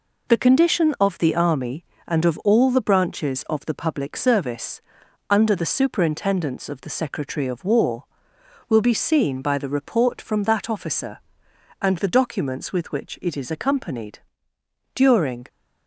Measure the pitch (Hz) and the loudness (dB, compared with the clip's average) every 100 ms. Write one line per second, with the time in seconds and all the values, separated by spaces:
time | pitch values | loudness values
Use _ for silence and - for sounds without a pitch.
0 | _ _ _ 226 254 262 339 - 311 - | _ _ _ 4 6 6 4 4 0 2
1 | 196 - 165 - 175 151 123 147 _ _ | 0 2 0 2 2 0 -2 -8 _ _
2 | - 160 170 160 208 220 262 247 220 190 | -2 2 2 0 2 4 4 2 2 2
3 | 180 - 147 131 - 156 - 151 165 139 | 0 -2 -4 -4 -4 -6 -4 -4 -4 -4
4 | 139 - 254 226 139 117 - - _ _ | -8 -2 0 0 0 -8 -10 -14 _ _
5 | _ _ _ 202 220 180 165 - 262 - | _ _ _ 2 2 0 -2 0 0 2
6 | 165 156 190 190 156 127 - 135 156 - | 0 0 -2 -2 -2 -6 -10 -10 -10 -6
7 | 156 - 143 156 135 123 180 233 151 117 | -6 -6 -6 -4 -4 -4 0 2 2 -2
8 | _ _ _ _ _ - _ 220 226 226 | _ _ _ _ _ -20 _ 2 4 0
9 | - 311 170 131 147 143 139 143 - 233 | 2 2 2 0 -2 -2 -2 -4 -2 0
10 | 240 - - 214 202 220 - 220 165 - | 0 -2 -4 -2 0 -2 -2 -6 -6 -6
11 | 117 104 _ _ _ _ _ _ 190 180 | -8 -12 _ _ _ _ _ _ -2 0
12 | 190 247 254 - 139 131 - 180 - 143 | 2 2 0 -2 -4 -4 -4 -4 -2 -6
13 | - - 175 151 127 160 269 285 - 123 | -8 -6 -6 -6 -6 -4 -2 -2 -4 -6
14 | 107 - _ _ _ _ _ _ _ - | -8 -14 _ _ _ _ _ _ _ 2
15 | 269 233 143 120 123 _ _ _ | 4 4 2 -4 -12 _ _ _